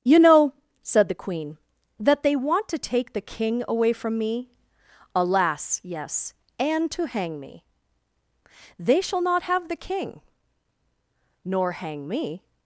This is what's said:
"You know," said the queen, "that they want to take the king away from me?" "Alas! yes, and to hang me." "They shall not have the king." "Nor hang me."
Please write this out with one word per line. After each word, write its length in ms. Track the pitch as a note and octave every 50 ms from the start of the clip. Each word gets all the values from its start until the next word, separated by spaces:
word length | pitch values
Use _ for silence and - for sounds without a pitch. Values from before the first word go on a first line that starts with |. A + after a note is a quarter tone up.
| _
"You 160 | A#3+ D4 E4+
know," 340 | E4 E4 D#4+ D4+ D4+ C#4 _ _ _ _ _ _ _
said 240 | - - A3 G3+
the 80 | D#3+ F3+
queen, 420 | - - G3+ F3+ D#3+ D#3 D3 D#3 _ _ _ _ _ _ _ _ -
"that 240 | G#3+ C#4 D4 C#4+ -
they 120 | C#4+ D4
want 320 | C4+ B3+ D4 D#4+ G4 A4 -
to 80 | -
take 360 | D4 - - A3+ B3 B3+ - -
the 80 | G#3
king 420 | - - - - A3 A3 A3+ A#3+ -
away 260 | - A3+ A#3 A3+ A3+ A#3
from 240 | - - A3+ A3+
me?" 320 | A3+ A3 A3 A3+ A#3+ B3+ _ _ _ _ _ _ _ _ _ _ _ - _ _
"Alas! 640 | F#3 F3+ F3+ F#3+ F#3+ F3+ E3 D3+ - - - - - -
yes, 500 | F3+ E3+ D#3 D3 D#3 - - - - _ _ _ _ _
and 320 | - C4 D4+ D#4 D#4+ E4 D4+
to 140 | - - E4+
hang 340 | B3+ - A3 F3+ E3 D#3+ D3
me." 240 | C3+ - - E3+ _ _ _ _ _ _ _ _ _ _ _ _ _ _ _ _ _ _ _ - - - _ -
"They 220 | E3+ F#3+ C4 F#4
shall 200 | F#4+ - - F4+
not 220 | F4 F4+ F4 F4+ -
have 240 | - F4+ F#4 F4
the 80 | D#4+ E4+
king." 460 | _ - - F#4+ G4 C4 D3+ - - _ _ _ _ _ _ _ _ _ _ _ _ _ _ _ _ _ _ _ _ _ _ _ _ _
"Nor 280 | F#3 F#3 F#3+ F#3 F3+ F3
hang 340 | - F#3 D#3+ D3+ D3 C#3
me." 360 | D3 G3 D4+ D#4 D3 D#3+ F#3+ _ _ _ _ _